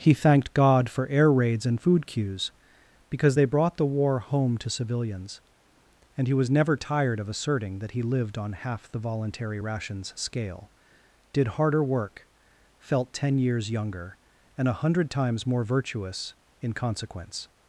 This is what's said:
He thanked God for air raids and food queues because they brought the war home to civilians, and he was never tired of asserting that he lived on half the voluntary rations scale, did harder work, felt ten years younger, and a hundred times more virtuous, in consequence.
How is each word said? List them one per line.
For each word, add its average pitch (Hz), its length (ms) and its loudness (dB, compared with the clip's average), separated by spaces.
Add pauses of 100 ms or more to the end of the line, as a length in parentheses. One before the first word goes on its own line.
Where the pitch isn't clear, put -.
He 151 140 8
thanked 143 400 4
God 131 340 4
for 131 200 -4
air 147 220 6
raids 117 320 2
and 117 160 0
food 175 300 2
queues 98 460 -6 (560)
because 143 260 2
they 139 140 4
brought 147 320 0
the 151 80 2
war 139 320 0
home 127 400 0
to - 100 -8
civilians, 110 720 -6 (760)
and 131 80 0
he 135 80 2
was 131 160 2
never 151 260 4
tired 139 420 -2
of 104 120 -6
asserting 107 480 -4
that 101 140 -10
he 120 100 -4
lived 117 340 -2
on 104 160 -6
half 117 400 -8
the 117 60 -6
voluntary 110 600 -6
rations 104 600 -8
scale, 98 520 -8 (640)
did 139 160 2
harder 151 380 2
work, 127 420 -4 (500)
felt 127 360 -2
ten 139 260 0
years 120 320 0
younger, 98 460 -6 (420)
and 131 80 2
a 123 140 0
hundred 165 300 0
times 123 360 -2
more 123 160 0
virtuous, 110 720 -4 (260)
in 117 120 -4
consequence. - 720 -8 (220)